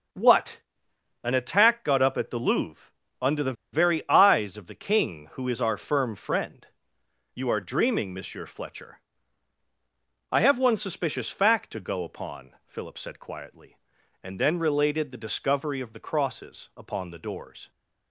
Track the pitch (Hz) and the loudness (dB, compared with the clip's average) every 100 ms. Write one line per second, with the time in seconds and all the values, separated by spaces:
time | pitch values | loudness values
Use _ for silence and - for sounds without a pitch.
0 | _ 175 233 - - - _ _ _ _ | _ 4 6 6 2 -18 _ _ _ _
1 | _ _ 120 127 127 190 226 226 147 135 | _ _ 0 0 2 4 4 4 0 4
2 | 135 131 117 120 139 226 92 78 - _ | 4 2 -2 -2 0 0 -2 -8 -20 _
3 | _ _ 131 147 131 123 _ 151 175 160 | _ _ -2 0 -2 -4 _ 2 2 2
4 | - 156 202 143 104 104 87 104 - 214 | 4 6 8 6 0 -8 -12 -14 0 0
5 | 127 80 76 - 127 120 113 104 - 143 | 0 -6 -12 -6 -4 0 0 -2 0 0
6 | 127 104 - 180 104 65 - _ _ _ | 0 -4 -4 -2 -4 -12 -20 _ _ _
7 | _ _ _ - 127 107 92 135 247 202 | _ _ _ -4 0 0 0 0 0 0
8 | 98 92 95 95 82 - 80 - - - | -4 -8 -10 -10 -12 -10 -10 -10 -18 -20
9 | _ _ _ _ _ _ _ _ _ _ | _ _ _ _ _ _ _ _ _ _
10 | _ _ _ 139 220 247 254 220 190 - | _ _ _ 2 4 4 2 2 -2 -4
11 | 165 - - - 202 226 - 113 95 95 | -4 -2 -6 0 2 2 -2 -10 -4 -4
12 | 85 - 87 69 65 _ _ - 85 - | -4 -8 -8 -8 -16 _ _ -10 -10 -10
13 | - 76 - 78 71 80 76 _ _ _ | -12 -12 -12 -10 -12 -18 -20 _ _ _
14 | _ _ 95 95 135 170 160 147 147 147 | _ _ -12 -2 0 2 0 2 2 0
15 | 147 123 107 - 135 139 151 135 120 110 | -6 -8 -8 -4 0 0 -2 -6 -8 -10
16 | - 156 135 - 71 - - - 104 101 | -4 -2 -2 -4 -16 -16 -18 -18 -8 -6
17 | 90 82 107 92 67 - - _ _ _ | -6 -8 -8 -8 -10 -18 -20 _ _ _
18 | _ | _